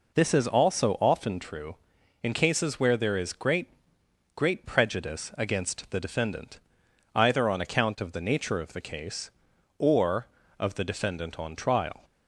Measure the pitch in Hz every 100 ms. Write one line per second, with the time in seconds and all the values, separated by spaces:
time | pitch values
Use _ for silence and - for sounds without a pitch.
0 | _ - 160 156 120 117 170 - 113 -
1 | 117 160 - 90 - 78 76 - _ _
2 | _ _ 117 113 160 160 160 - 127 120
3 | 110 98 90 - 127 175 - _ _ _
4 | _ _ _ - 151 185 - - 113 95
5 | 78 78 - - 107 101 90 - - 95
6 | 92 - 113 82 - - _ _ _ _
7 | _ - 117 123 117 92 87 - 110 104
8 | 90 85 90 151 - 95 78 90 - 85
9 | 80 - - _ _ _ _ _ 143 139
10 | 87 101 - _ _ _ 101 - 95 -
11 | 104 85 85 - 80 - - 123 80 -
12 | _ _